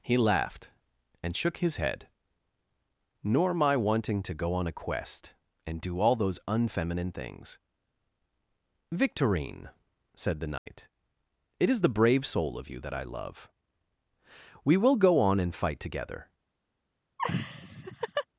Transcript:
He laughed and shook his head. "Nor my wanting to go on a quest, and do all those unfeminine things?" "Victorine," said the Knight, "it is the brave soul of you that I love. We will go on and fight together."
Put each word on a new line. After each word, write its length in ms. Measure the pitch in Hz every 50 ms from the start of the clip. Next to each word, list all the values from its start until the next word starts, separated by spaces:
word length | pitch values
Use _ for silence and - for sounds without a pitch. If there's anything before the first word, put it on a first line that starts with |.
He 160 | _ - 123
laughed 520 | 127 113 107 98 78 58 - - - - - _ _ _ _ _ _ _ _ _ _
and 160 | - 85 85
shook 200 | - - 170 -
his 200 | - 180 170 -
head. 320 | - 80 65 50 50 - _ _ _ _ _ _ _ _ _ _ _ _ _ _ _ _ _ _ _ _ _ _ _ -
"Nor 300 | 104 110 147 180 185 175
my 240 | 170 151 143 143
wanting 460 | 131 104 104 110 113 110 - 107 101 92
to 100 | - 82
go 200 | 76 85 87 90
on 120 | 90 87
a 60 | 85
quest, 640 | - - - - 76 55 - - - - - - _ _ _ _ _ _ _
and 120 | 82 82 82
do 200 | - 92 87 90
all 160 | 101 113 127
those 240 | 113 104 95 90 - _
unfeminine 640 | - 104 117 120 113 - 98 82 85 85 87 87 90
things?" 480 | 87 - 64 57 50 50 - - - _ _ _ _ _ _ _ _ _ _ _ _ _ _ _ _ _ _ _ _ _ _ _ _ _ _ _
"Victorine," 760 | 170 180 262 254 _ - 143 110 98 80 71 58 50 50 - - - _ _ _ _ _ _ _ _
said 240 | - - 101 85 76
the 80 | 80
Knight, 400 | 76 73 65 _ - - - - - _ _ _ _ _ _ _ _ _ _ _ _ _ _
"it 100 | 165 196
is 120 | 262 220
the 160 | 175 147 104
brave 280 | 104 113 117 131 135 135
soul 320 | - - 101 80 71 60
of 100 | 62 67
you 120 | 67 65 62
that 160 | - 71 65
I 80 | 67 67
love. 480 | 62 60 57 50 50 50 - - - _ _ _ _ _ _ _ _ _ _ _ _ _ _ _ _ - - - - - - _
We 100 | 135 170
will 200 | 190 208 262 285
go 240 | 220 190 185 175 147
on 200 | 107 98 98 98
and 140 | 90 87 85
fight 260 | - - 82 73 -
together." 520 | - 82 - 73 60 - - - - _ _ _ _ _ _ _ _ _ _ _ _ _ _ _ _ _ _ - - - - - - - - - - - - - - 381 - _ - - _ 587 539 _ _